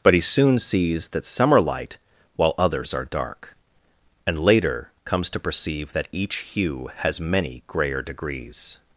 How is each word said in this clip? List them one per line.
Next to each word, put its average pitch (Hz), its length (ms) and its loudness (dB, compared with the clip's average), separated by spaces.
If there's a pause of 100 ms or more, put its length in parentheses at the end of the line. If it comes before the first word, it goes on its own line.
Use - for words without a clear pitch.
But 95 100 8
he 90 60 6
soon 131 400 4
sees 82 500 0
that - 160 -6
some 135 280 2
are 120 80 8
light, 67 360 -6 (380)
while 82 220 2
others 76 360 0
are 65 120 -4
dark, - 520 -8 (720)
and 82 120 -2
later 82 540 2 (120)
comes 92 260 -2
to - 100 -6
perceive 76 520 -4
that 78 200 -2
each 95 240 -4
hue 71 640 -4
has 80 220 -2
many 80 460 -2
grayer 69 360 -2
degrees. 67 760 -10 (180)